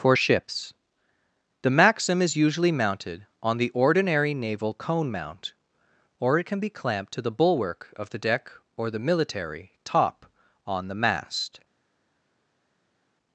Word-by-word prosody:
For 130 Hz, 0 st, +6 dB
ships -, -, +1 dB, 0.9 s
the 130 Hz, -, +2 dB
Maxim 185 Hz, -, +6 dB
is 170 Hz, -4 st, +1 dB
usually 155 Hz, +3 st, +3 dB
mounted 100 Hz, -, -3 dB, 0.2 s
on 115 Hz, +1 st, 0 dB
the 120 Hz, 0 st, +1 dB
ordinary 150 Hz, +2 st, +3 dB
naval 110 Hz, -4 st, -4 dB
cone 165 Hz, -2 st, -3 dB
mount, 110 Hz, -, -8 dB, 0.7 s
or 130 Hz, +6 st, +3 dB
it 175 Hz, -, -4 dB
can 200 Hz, 0 st, -5 dB
be 215 Hz, -, -3 dB
clamped 100 Hz, -, -5 dB
to 125 Hz, -, -5 dB
the 120 Hz, -3 st, -5 dB
bulwark 165 Hz, -, +1 dB
of -, -, -10 dB
the -, -, -8 dB
deck -, -, -1 dB, 0.3 s
or 115 Hz, 0 st, -3 dB
the 110 Hz, +1 st, -7 dB
military 140 Hz, -, -2 dB
"top" -, -, 0 dB, 0.3 s
on 95 Hz, -1 st, -5 dB
the 95 Hz, -, -8 dB
mast. 110 Hz, 0 st, -1 dB
130 Hz, 140 wpm, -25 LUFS, 110-165 Hz, 0.9 s, For